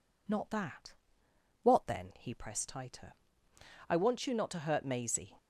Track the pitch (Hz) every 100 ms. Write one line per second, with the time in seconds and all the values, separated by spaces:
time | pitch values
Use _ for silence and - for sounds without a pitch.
0 | _ _ - 208 - 214 170 - - -
1 | _ _ _ _ _ _ 233 - - 92
2 | 92 - - 113 - 107 - 139 127 -
3 | - - _ _ _ - - - - 170
4 | 214 247 - 233 190 175 151 147 135 123
5 | 117 - 95 -